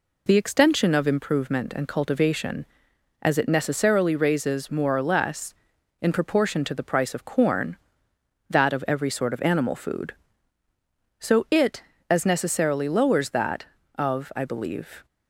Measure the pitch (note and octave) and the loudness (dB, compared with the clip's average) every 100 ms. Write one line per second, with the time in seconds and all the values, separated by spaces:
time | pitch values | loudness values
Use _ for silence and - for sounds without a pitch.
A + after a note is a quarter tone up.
0 | _ _ - G3+ - - D4+ D#4 F#3+ D3+ | _ _ 4 4 4 4 4 4 2 4
1 | C#3+ C#3 - D3 C3 C3+ - - C#3+ - | 2 0 0 -2 0 -2 -4 -6 -4 -4
2 | D3 C#3+ D#3+ D#3 - - - _ _ _ | -2 0 0 0 -6 -8 -10 _ _ _
3 | _ _ D#3 D3 - D#3+ D3 C#3+ G#3+ G#3 | _ _ 0 0 0 0 0 0 2 2
4 | F3 D#3 D3+ D3+ C#3+ C#3 - D3+ C#3+ C3+ | 2 2 2 2 -2 -4 -4 -2 0 0
5 | C#3 F3+ C#3 - - _ _ _ _ _ | 0 0 -2 -6 -14 _ _ _ _ _
6 | E3+ E3+ E3 G#3 G#3 D#3 C#3 C3+ - C3+ | -2 -2 0 0 0 -2 -4 -6 -2 -2
7 | C3 - - - A3 F#2 - F3 _ _ | 0 -6 -4 2 2 2 -4 -10 _ _
8 | _ _ _ _ _ D#3 C3+ C#3 - C#3+ | _ _ _ _ _ 2 2 0 -2 -2
9 | C#3+ - B2 B2 E3+ E3+ B2 - - G1+ | -2 -2 -4 0 0 2 0 -4 -6 -6
10 | - - _ _ _ _ _ _ _ _ | -8 -12 _ _ _ _ _ _ _ _
11 | _ _ - A3+ - D#4 C4 - _ _ | _ _ 2 2 4 2 2 -2 _ _
12 | _ E3+ F#3+ F3 F3 - D#3 C#3+ C#3+ F3+ | _ 0 2 -2 -2 0 0 0 0 2
13 | C#4 E3+ C3+ B2 G#2+ - - _ _ - | 2 2 0 -2 -2 -4 -12 _ _ -4
14 | C#3 C3 C#3 - C3 A#2 F#2 - E3 - | -2 -2 -6 -8 -6 -6 -6 -8 -12 -20
15 | _ _ | _ _